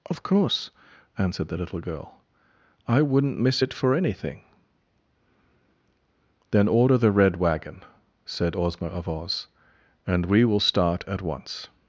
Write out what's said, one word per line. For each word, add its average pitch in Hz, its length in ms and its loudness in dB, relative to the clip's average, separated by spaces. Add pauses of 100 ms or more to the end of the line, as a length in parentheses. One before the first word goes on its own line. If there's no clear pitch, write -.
"Of - 140 -6
course," - 480 -2 (460)
answered 85 320 -2
the 80 80 -4
little 85 260 -6
girl; 80 400 -10 (640)
"I 127 160 2
wouldn't 139 360 0
miss 127 240 2
it 131 140 0
for 127 200 0
anything." 135 480 -4 (2000)
"Then 104 180 4
order 123 300 4
the 113 140 4
Red 98 260 6
Wagon," 80 460 -2 (400)
said - 320 -2
Ozma 87 340 -2
of 87 200 -6
Oz, 82 380 -6 (600)
"and 87 200 0
we 104 180 4
will 104 160 2
start 90 460 0
at 95 160 -6
once." - 460 -10 (200)